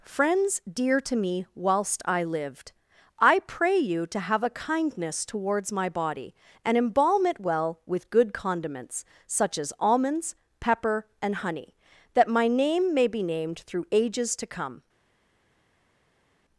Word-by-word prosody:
Friends 370 +8 +2
dear 260 +6 +2
to 255 - -3
me 185 -4 -1
whilst 190 +2 +1
I 180 -1 +1
lived, 150 -5 -7 0.5
I - - +8
pray 360 +1 +1
you 170 - 0
to 210 +5 -5
have 220 +4 0
a 245 - +2
kindness 280 - -3
towards 205 -1 -3
my 190 -2 -1
body, 160 -5 -5 0.3
and 230 +1 +3
embalm 285 - +4
it 345 -11 -2
well 165 -2 -2
with 180 0 -5
good 225 -1 +4
condiments, 160 - -5 0.2
such - - +1
as 150 -2 -4
almonds, 270 +9 +2 0.3
pepper, 225 -2 0
and 205 -1 -2
honey, 170 -5 -6 0.4
that 240 -3 +6
my 230 0 +3
name 310 +9 +2
may 250 -4 +4
be 220 -2 -4
named 165 -1 -4
through 175 -2 -7
ages 230 +2 +2
to - - -7
come. - - -9
215 Hz, 145 wpm, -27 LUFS, 175-255 Hz, 0.5 s, I